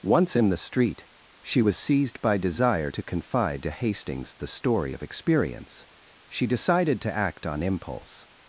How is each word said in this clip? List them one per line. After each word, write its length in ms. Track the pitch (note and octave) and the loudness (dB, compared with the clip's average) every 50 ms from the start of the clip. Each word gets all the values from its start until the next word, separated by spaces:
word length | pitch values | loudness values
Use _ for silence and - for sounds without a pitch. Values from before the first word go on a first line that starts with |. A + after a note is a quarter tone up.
| - | 4
Once 320 | F#2 A#2 D#3 F#3 - - | 4 4 4 4 4 4
in 140 | C#3+ A2+ G2 | 4 4 4
the 80 | F2+ | 2
street, 480 | E2 - - - C3 B2 G#2 C#2+ - - - - - - - - - - | 0 -2 -2 2 2 2 2 2 -4 -14 -20 -20 -20 -20 -20 -20 -18 -12
she 180 | - - C3+ | 0 2 4
was 160 | A2 G#2 F#2+ | 4 4 2
seized 460 | - - - D3 C#3 C#3+ B2 - - | 2 0 2 2 2 2 0 -4 -2
by 160 | - A2+ G#2 | 0 2 2
desire 540 | G2 F2+ F#2 E2+ A2+ B2+ B2 G#2+ E2+ D2+ C#2+ | 2 2 0 0 2 2 2 2 2 0 -2
to 140 | C#2 - | -4 -6
confide 600 | - - F#2 E2+ - - - B2+ G#2+ E2 C#2+ C#2 | -6 -4 -4 -4 -4 -2 -2 0 0 0 -2 -4
to 80 | B1+ D#2 | -6 -6
Hastings 640 | D2 - B2 A2+ G2+ - - - C#2 C2+ B1+ - - | -6 -2 -2 -2 -2 -4 -6 -6 -6 -6 -8 -10 -10
the 120 | - - | -10 -10
story 460 | D2 - - - B2 A#2 G2 D2+ C2+ | -8 -8 -4 0 0 0 0 0 -2
of 100 | C2 - | -6 -8
experience. 880 | - - - - - E3 D#3+ D3 F#2+ C2+ A#1+ A1 A2 - - - - - - - - - - - - | -10 -10 -10 -4 0 2 2 2 2 0 -4 -8 -12 -14 -16 -18 -18 -20 -20 -20 -20 -20 -20 -20 -20
She 200 | - - - B2+ | -12 -4 -4 0
decided 540 | G#2 B2 A#2 - - E3+ F3+ F3+ D#3+ B2+ G2 | 0 0 0 2 2 2 2 2 2 0 0
to 140 | - A2 D#2 | -2 -4 -2
act 320 | G#2 G2+ F2 - - - | 0 -2 -2 -2 -4 -6
on 160 | E2+ D2 D2+ E2+ | -4 -2 0 0
impulse. 640 | F#2+ F#2+ E2+ - - B1+ G1+ - - - - - - - - - | 0 0 -2 -4 -8 -10 -10 -10 -14 -18 -20 -20 -20 -20 -20 -20